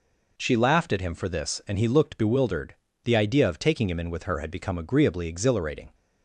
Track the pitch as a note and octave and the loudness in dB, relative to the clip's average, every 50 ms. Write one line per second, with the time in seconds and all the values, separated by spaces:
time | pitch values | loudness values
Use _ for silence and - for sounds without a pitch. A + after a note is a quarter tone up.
0 | _ _ _ _ _ _ _ _ - - C3 A2 A#2 B2+ D3+ E3+ - - G#2 F#2 | _ _ _ _ _ _ _ _ 0 2 4 4 4 4 4 2 2 0 -4 -2
1 | F#2+ F2+ F2+ - - F#2 F2 D#2+ D2 - - - - - G2+ F#2+ A2+ A2+ B2 D#3 | -2 -4 -4 -4 -4 -4 -2 -4 -4 -4 -8 -8 -6 -4 -2 0 0 2 4 2
2 | D3+ - - - A2+ G#2+ A#2 C3 C3 G#2 F2+ D2+ C2+ C2+ - _ _ _ _ _ | 2 2 -2 -2 0 0 2 2 0 0 -2 -6 -6 -10 -16 _ _ _ _ _
3 | _ A#2 A#2 A2 G#2+ G#2 B2+ D3 C3 F#2+ F2 - - D#3 D#3+ - A#2 F#2 E2+ E2+ | _ 2 2 2 2 2 4 2 2 2 0 0 0 0 0 2 0 -2 0 -4
4 | E2+ E2+ E2+ D#2+ - G2 F2 D2 D2+ D#2+ D#2+ F2+ - - F#2 F2 E2 D#2+ B2 D3 | -4 -4 -6 -6 -4 -4 -4 -4 -4 -8 -10 -8 -6 -6 -6 -6 -4 -2 2 2
5 | D3+ G#2+ D#2+ F2 E2+ E2 E2 E2+ G#2 C3+ B2 G2+ D#2+ D2+ D2 D2 D2+ - _ _ | 2 2 0 -2 -6 -6 -6 0 0 0 0 0 -2 -4 -6 -10 -14 -20 _ _
6 | _ _ _ _ | _ _ _ _